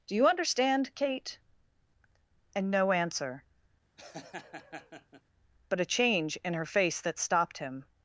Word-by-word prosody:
Do 200 - -6
you 255 +7 +6
understand, 270 -6 +2
Kate?" 275 -2 -4 1.2
And 195 -1 -2
no 195 -1 +3
answer; 150 -7 -2 2.3
but 190 - -1
a 180 - +1
change 190 -11 +2
in 180 -1 -5
her 160 0 -4
face 175 -2 +1
that 170 -2 -4
stopped 170 -1 +1
him. 135 -2 -10
190 Hz, 120 wpm, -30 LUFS, 165-245 Hz, 2.3 s, you